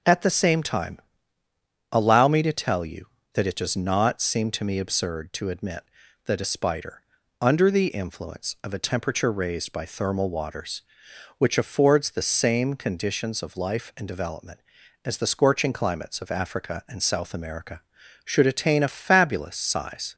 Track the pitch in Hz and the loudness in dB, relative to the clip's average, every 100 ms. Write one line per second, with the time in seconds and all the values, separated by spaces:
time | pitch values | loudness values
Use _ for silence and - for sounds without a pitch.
0 | - 180 190 - 180 160 156 104 85 87 | 4 4 2 2 2 2 0 -4 -4 -12
1 | _ _ _ _ _ _ _ _ _ 117 | _ _ _ _ _ _ _ _ _ 2
2 | 107 113 135 156 160 151 - 90 82 - | 6 6 6 4 2 -2 -2 -2 -4 -10
3 | - _ _ - 95 - 87 95 92 95 | -16 _ _ -2 0 -2 -4 -2 0 2
4 | 113 - - 117 110 - 104 95 95 - | 2 0 -2 0 -2 -2 -2 -2 -2 -4
5 | 90 80 80 - 98 90 101 85 _ _ | -4 -6 -8 -6 -6 -4 -6 -8 _ _
6 | - _ - 95 95 - 92 80 - - | -20 _ -4 -4 -2 -2 -2 -2 -8 -16
7 | _ _ _ _ 123 156 190 196 190 101 | _ _ _ _ 4 6 4 4 0 -2
8 | 90 - 82 80 - - - 98 - 123 | -6 -8 -12 -10 -12 -10 -8 -6 -2 0
9 | 139 - 127 101 90 85 - 80 80 - | 0 0 0 0 -2 -2 -6 -8 -8 -4
10 | 98 98 98 82 76 78 - - _ _ | -2 0 -2 -2 -6 -8 -10 -14 _ _
11 | - - - _ 131 - - - 139 143 | -20 -20 -20 _ 2 2 0 4 6 6
12 | - - - - 120 117 131 139 110 87 | 2 -4 -2 0 2 2 0 -2 -4 -2
13 | 104 - 113 110 78 - 92 113 - - | -4 -4 -6 -6 -8 -4 -4 -4 -6 -12
14 | 95 92 85 80 - - _ _ - _ | -10 -6 -6 -6 -14 -20 _ _ -20 _
15 | 131 - 113 - 135 131 139 120 101 82 | -8 -4 -4 2 2 4 -2 0 -2 -2
16 | - - 90 90 92 95 - 82 - 95 | -8 -10 -6 -4 -4 -6 -6 -10 -8 -6
17 | - 87 87 90 82 80 - 78 _ _ | -2 -2 -4 -8 -8 -10 -10 -16 _ _
18 | - - - - 135 - 165 147 143 - | -20 -20 0 4 4 4 2 2 2 -4
19 | - 190 170 92 78 - - - 71 - | 4 6 6 0 -6 -8 -4 -4 -4 -10
20 | - | -12